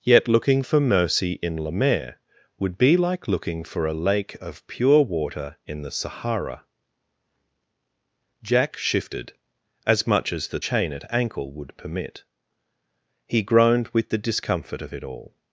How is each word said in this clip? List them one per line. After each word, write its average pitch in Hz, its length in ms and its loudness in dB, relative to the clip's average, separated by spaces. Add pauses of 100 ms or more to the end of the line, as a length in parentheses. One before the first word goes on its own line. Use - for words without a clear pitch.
Yet 120 240 6
looking 135 360 4
for 151 180 0
mercy 92 600 2
in 82 200 -2
Lemaire 80 580 -2 (380)
would 92 200 -2
be 139 180 6
like 175 320 -2
looking 82 360 -2
for 80 220 -4
a 80 80 -2
lake 98 480 -2
of 82 260 -12
pure 139 340 4
water 76 640 -4
in 76 160 -8
the 71 100 -8
Sahara." 87 720 -6 (1800)
Jack 120 360 0
shifted, - 560 -4 (520)
as 110 220 2
much 104 240 2
as 82 160 -6
the 76 120 -4
chain 90 360 -2
at 69 200 -10
ankle 110 400 -2
would 71 240 -12
permit. 82 480 -8 (1000)
He 113 160 0
groaned 117 460 4
with - 240 0
the 110 80 0
discomfort 87 640 -4
of 76 120 -10
it 67 100 -8
all. 62 320 -12 (160)